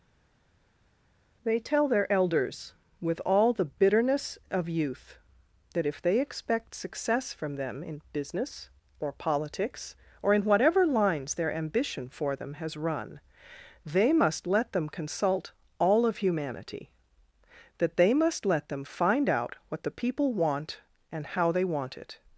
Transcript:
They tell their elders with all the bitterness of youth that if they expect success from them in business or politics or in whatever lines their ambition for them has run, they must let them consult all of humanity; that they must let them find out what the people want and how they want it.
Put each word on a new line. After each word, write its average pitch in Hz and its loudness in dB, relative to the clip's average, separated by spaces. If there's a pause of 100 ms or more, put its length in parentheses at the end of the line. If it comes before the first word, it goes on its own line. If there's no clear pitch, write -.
(1400)
They 226 0
tell 294 2
their 208 2
elders 175 0 (260)
with 165 -2
all 214 4
the 196 0
bitterness 226 2 (120)
of 175 -2
youth 156 -4 (580)
that 165 0
if 151 -4
they 190 2
expect - -4
success - -4
from 143 -6
them 131 -6
in 156 -10
business - -6 (280)
or 147 -6
politics 156 -4 (260)
or 202 2
in 202 2
whatever 277 4
lines 202 0
their 160 -2
ambition 151 -4
for 139 -2
them 139 -8
has 156 -8
run, 151 -6 (640)
they 196 2
must 196 2
let 208 0
them 156 -2
consult 185 -2 (260)
all 208 4
of 226 0
humanity; 156 -4 (880)
that 165 0
they 185 6
must 320 2
let 170 2
them 139 -6
find 208 2
out 123 0 (140)
what - -8
the 151 0
people 254 -2
want 156 -2 (320)
and 156 -6
how 170 0
they 180 0
want 147 -2
it. - -16 (200)